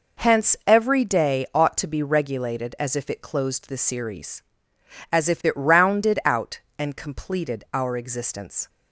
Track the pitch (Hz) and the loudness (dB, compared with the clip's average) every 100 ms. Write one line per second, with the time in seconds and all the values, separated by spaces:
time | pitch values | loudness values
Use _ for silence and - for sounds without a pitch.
0 | _ - 240 226 - - - 226 226 269 | _ -2 2 2 2 -2 4 4 4 0
1 | 220 185 147 135 131 151 160 - 156 151 | 2 2 2 0 0 2 2 2 -4 -4
2 | 143 151 135 135 120 117 120 - 143 143 | 0 0 0 -4 -4 -4 -6 -4 -4 -4
3 | - - - 147 135 131 - 131 - 123 | -4 -8 -4 -2 -2 -4 -8 -6 -6 -4
4 | 117 90 - - _ _ _ _ _ - | -6 -8 -12 -16 _ _ _ _ _ -20
5 | - 165 156 165 165 - 139 170 185 202 | 0 0 2 0 0 0 6 6 6 2
6 | 214 208 147 117 - - _ - 147 139 | 0 0 0 0 -4 -12 _ -6 -6 -6
7 | 151 139 - 185 160 110 - 135 127 123 | -10 -10 -6 -6 -4 -8 -6 -4 -2 -4
8 | 120 120 117 101 92 - - _ _ | -6 -8 -8 -8 -10 -10 -12 _ _